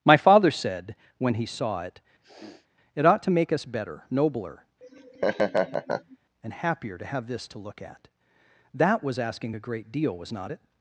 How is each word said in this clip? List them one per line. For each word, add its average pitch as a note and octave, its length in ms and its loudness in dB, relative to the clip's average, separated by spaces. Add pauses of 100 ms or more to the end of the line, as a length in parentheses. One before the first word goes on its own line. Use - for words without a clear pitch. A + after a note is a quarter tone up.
"My D3+ 140 10
father G3 320 8
said, F#2+ 460 -6 (240)
when B2 160 0
he A2+ 100 -4
saw G#2 360 -6
it, F2+ 200 -14 (920)
it D3 120 2
ought F#3+ 180 6
to G3 60 2
make E3+ 220 2
us D3+ 140 -2
better, G#2+ 440 -8
nobler, B2+ 540 -2 (1800)
and A2 100 -10
happier B2 460 -6
to G2+ 60 -12
have A#2 220 -8
this A#2+ 220 -10
to - 100 -16
look G2+ 220 -16
at. - 280 -18 (680)
That E3+ 300 2
was C3 140 -2
asking A2+ 360 -6
a A2+ 60 -8
great A2 320 -10
deal, B2+ 260 -2
was F2 160 -12
not G2+ 200 -8
it? E3 100 -12 (200)